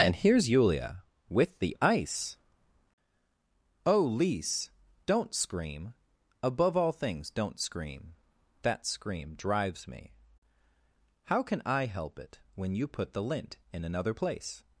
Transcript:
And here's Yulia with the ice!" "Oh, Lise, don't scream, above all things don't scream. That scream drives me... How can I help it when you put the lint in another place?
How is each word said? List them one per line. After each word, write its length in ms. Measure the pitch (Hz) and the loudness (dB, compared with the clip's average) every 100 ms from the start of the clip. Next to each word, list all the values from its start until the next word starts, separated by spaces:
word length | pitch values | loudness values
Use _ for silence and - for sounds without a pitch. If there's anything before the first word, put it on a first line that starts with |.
And 140 | 90 | 2
here's 340 | 87 196 247 135 | 4 6 6 6
Yulia 540 | 131 110 73 60 92 - _ _ | 6 6 4 -2 -10 -16 _ _
with 300 | 98 170 _ | 2 2 _
the 180 | - - | -4 2
ice!" 580 | 165 220 85 - - - _ _ _ _ _ _ _ _ _ _ _ _ _ _ | 2 2 -2 -6 -8 -12 _ _ _ _ _ _ _ _ _ _ _ _ _ _
"Oh, 160 | 156 208 | 4 4
Lise, 720 | 147 113 180 98 - - - _ _ _ | 4 2 2 0 -2 -4 -6 _ _ _
don't 300 | - 220 233 | 0 0 0
scream, 580 | - - 90 78 73 95 - _ _ _ _ | -4 -2 -4 -4 -8 -10 -14 _ _ _ _
above 340 | 131 123 180 | -4 2 2
all 160 | 180 165 | 4 0
things 380 | 156 131 78 76 | 0 -4 -4 -6
don't 300 | - 104 62 | -4 -4 -4
scream. 560 | - - 76 67 80 85 _ _ _ _ | -6 -6 -8 -10 -16 -20 _ _ _ _
That 240 | 117 - - | -2 -2 -6
scream 480 | - 104 87 71 | -8 -6 -6 -8
drives 520 | 78 95 104 98 85 - | -6 -2 0 0 -6 -14
me... 260 | 64 - - _ _ _ _ _ _ _ _ _ _ | -16 -18 -20 _ _ _ _ _ _ _ _ _ _
How 180 | - 208 | -2 -2
can 180 | 262 180 - | 0 -4 0
I 180 | 135 | -2
help 320 | 127 95 78 - | -2 -4 -6 -10
it 220 | - - _ | -16 -20 _
when 180 | - 92 | -6 -2
you 140 | 98 143 | -2 -2
put 260 | - 95 | -4 -4
the 80 | - | -4
lint 380 | 110 160 - - _ | -4 -6 -8 -18 _
in 140 | 85 | -8
another 300 | 82 90 92 | -4 -2 -2
place? 480 | 113 180 - - - _ _ | -2 -2 -4 -10 -14 _ _